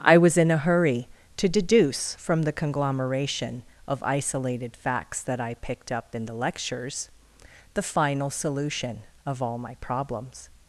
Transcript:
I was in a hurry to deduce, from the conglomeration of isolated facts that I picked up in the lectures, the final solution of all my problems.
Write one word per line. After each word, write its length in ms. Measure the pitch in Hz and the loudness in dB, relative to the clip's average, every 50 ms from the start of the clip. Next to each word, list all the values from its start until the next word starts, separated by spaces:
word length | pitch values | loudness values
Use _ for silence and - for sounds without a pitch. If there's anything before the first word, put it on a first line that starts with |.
| - | 8
I 140 | - 165 | 10 8
was 180 | 170 170 175 160 | 10 8 8 6
in 140 | 175 165 165 | 6 4 4
a 80 | 165 | 4
hurry 520 | 156 139 175 175 175 175 151 127 240 247 - - - - _ - | 2 4 2 4 4 4 4 2 0 -4 -8 -18 -20 -20 _ -4
to 100 | - - | 0 0
deduce, 680 | 185 175 214 185 175 220 233 175 139 117 - - - - | 2 2 2 4 6 6 6 6 6 2 -4 -6 -6 -8
from 260 | - - - 170 160 156 | -8 -2 0 0 2 2
the 100 | 151 151 | 0 -2
conglomeration 1080 | - 165 147 139 143 143 139 135 131 131 127 131 135 143 135 - - 127 120 120 123 113 - - - - | -2 -4 -2 0 0 0 0 0 -2 -2 -2 -2 -2 -2 -4 -4 -6 -6 -8 -8 -10 -14 -16 -20 -20 -6
of 160 | - 139 120 | -6 -6 -4
isolated 720 | - 120 139 143 135 - - 135 131 127 123 117 127 117 - | -2 -2 -2 -2 -2 -4 -4 -4 -4 -4 -4 -6 -8 -12 -14
facts 480 | - - 135 127 113 107 - - - | -6 -4 -2 -2 -2 -4 -6 -12 -10
that 200 | - - 127 120 | -6 -6 -4 -4
I 140 | 120 117 120 | -4 -8 -8
picked 360 | _ - - 123 - - - | _ -8 -8 -8 -8 -6 -6
up 240 | 127 113 - _ - | -6 -6 -6 _ -8
in 80 | 117 113 | -8 -8
the 100 | 117 117 | -8 -6
lectures, 760 | 113 123 156 - - - - - 127 123 139 - - - - - - - _ _ - - - - - - - _ | -4 -4 -4 -4 -6 -8 -8 -8 -8 -8 -10 -10 -10 -12 -12 -16 -20 -20 _ _ -20 -20 -20 -20 -20 -20 -6 _
the 80 | 208 | -6
final 480 | 196 - - 175 151 143 143 139 139 143 | -6 -2 0 0 2 2 0 -2 -2 -4
solution 720 | - - - 156 139 139 147 147 - - - 120 107 110 107 - - - _ | -4 -4 -4 -4 -2 -2 -4 -4 -4 -4 -6 -6 -8 -10 -14 -20 -20 -10 _
of 160 | 143 135 127 | -8 -4 -4
all 160 | 131 117 117 | -4 -4 -4
my 160 | 120 123 120 127 _ | -6 -8 -12 -12 _
problems. 680 | - - 127 127 139 135 123 107 123 131 - - - - - - - | -6 -4 -4 -4 -2 -4 -6 -8 -8 -12 -16 -18 -20 -20 -20 -20 -20